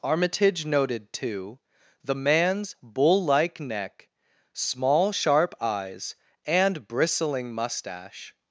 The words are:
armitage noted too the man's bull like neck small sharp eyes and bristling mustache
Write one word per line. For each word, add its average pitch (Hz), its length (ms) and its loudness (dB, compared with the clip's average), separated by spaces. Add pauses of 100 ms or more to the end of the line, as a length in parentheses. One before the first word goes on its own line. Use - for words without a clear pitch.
armitage 170 600 2
noted 131 480 0
too 107 460 -6 (440)
the 135 120 0
man's 170 680 0
bull 143 420 2
like 160 380 2
neck 107 480 -8 (460)
small 143 580 0
sharp 165 500 2
eyes 98 560 -6 (300)
and 180 420 0
bristling 135 640 -2
mustache 101 840 -8 (160)